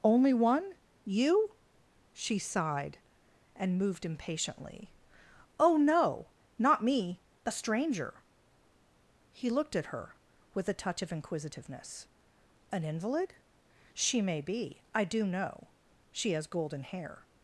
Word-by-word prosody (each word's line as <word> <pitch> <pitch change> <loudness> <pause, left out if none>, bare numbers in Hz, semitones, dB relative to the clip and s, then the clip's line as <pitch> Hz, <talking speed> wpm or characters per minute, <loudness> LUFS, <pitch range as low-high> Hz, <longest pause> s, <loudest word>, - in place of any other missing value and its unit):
"Only 245 +5 +8
one? 260 +11 +4 0.3
You?" 330 - +3 0.5
She 220 -5 -2
sighed, 150 -6 -2 0.6
and 185 -1 0
moved 190 -2 -1
impatiently. 160 0 -6 0.6
"Oh, 325 +1 +8
no! 310 +3 +4 0.3
Not 250 -2 +6
me. 225 -8 +1 0.2
A 235 - 0
stranger." 230 +6 -1 1.1
He 250 - -4
looked 295 +5 0
at - - -1
her - - -9 0.4
with 195 0 -3
a 205 - +2
touch 180 -1 -4
of 190 - -6
inquisitiveness. 155 -2 -9 0.6
"An 190 -3 -2
invalid?" 215 - -2 0.6
"She 245 -4 +3
may 170 -6 0
be. 205 - -6
I 220 -1 +3
do 215 +3 0
know. 190 0 -4 0.4
She 215 -7 0
has 155 -1 -2
golden 155 -5 -4
hair." 180 +3 -11
210 Hz, 120 wpm, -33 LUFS, 175-260 Hz, 1.1 s, Only